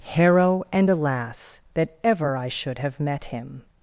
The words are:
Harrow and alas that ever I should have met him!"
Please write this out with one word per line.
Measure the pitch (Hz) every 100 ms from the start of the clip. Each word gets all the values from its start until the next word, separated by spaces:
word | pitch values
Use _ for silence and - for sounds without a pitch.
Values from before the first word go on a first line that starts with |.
Harrow | - 160 175 180 180 185 -
and | 190 190
alas | 175 147 131 117 - - - _
that | - 160 _
ever | 233 196 147 131
I | 127
should | - 139 120
have | 139 131
met | 147 143
him!" | - 120 131 135 _ _